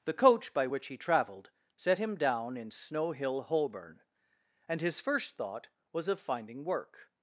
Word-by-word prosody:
The 160 - -1
coach 245 +1 +7
by 135 -2 +2
which 135 +1 -3
he 135 - -9
travelled 110 - +1 0.3
set 185 +1 +3
him 215 -2 -2
down 120 -3 +1
in 110 -2 -9
Snow 155 +7 -2
Hill, 135 -3 -2
Holborn; 140 - -2 0.7
and 165 0 -2
his 175 -1 0
first 285 +1 0
thought - - -7 0.2
was 165 +2 -3
of 195 -1 +1
finding 125 +2 -6
work. 185 - -5
150 Hz, 175 wpm, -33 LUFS, 125-175 Hz, 0.7 s, coach